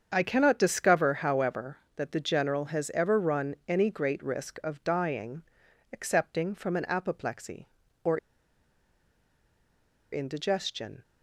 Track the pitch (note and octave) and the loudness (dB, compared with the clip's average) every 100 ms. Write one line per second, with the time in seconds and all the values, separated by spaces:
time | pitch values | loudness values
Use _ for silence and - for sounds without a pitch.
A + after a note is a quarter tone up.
0 | _ F#3+ F3+ B3 C#4+ B3+ F3+ - F#3+ F3 | _ -2 0 4 4 4 2 4 6 6
1 | D3 C#3+ D3+ C3+ B2+ A#2+ B2+ D3+ _ - | 4 0 0 2 0 -2 -10 -16 _ -10
2 | C#3+ D#3+ C#3+ D#3 C#3+ C#3+ D3 D#3 C#3+ - | -4 -4 0 0 2 -2 -2 -4 -2 0
3 | E3+ G#3+ E3 D3 C#3 - - F3 G#3+ - | 2 2 2 0 -2 -6 -2 2 2 2
4 | C#3+ C#3+ C#3 B2+ - - D#3 D3+ - F3 | -2 -2 -4 -4 -6 -8 -8 -4 -2 0
5 | F3 B2+ A2 D3+ - _ _ _ _ - | 0 -2 -6 -10 -16 _ _ _ _ -12
6 | - F3 - E3 E3+ G#3 G3 F3 - F#3 | 0 0 2 -4 -4 -4 -2 -2 -2 -2
7 | F#3 E3+ B2 B2 - F2 - _ _ _ | -2 -4 -6 -6 -14 -14 -18 _ _ _
8 | E3+ D#3+ _ _ _ _ _ _ _ _ | -2 -2 _ _ _ _ _ _ _ _
9 | _ _ _ _ _ _ _ _ _ _ | _ _ _ _ _ _ _ _ _ _
10 | _ C#3+ C3+ D3+ G3 F#3+ - - G#2+ F#2+ | _ -6 -6 -4 -2 -2 -2 -8 -10 -12
11 | _ _ | _ _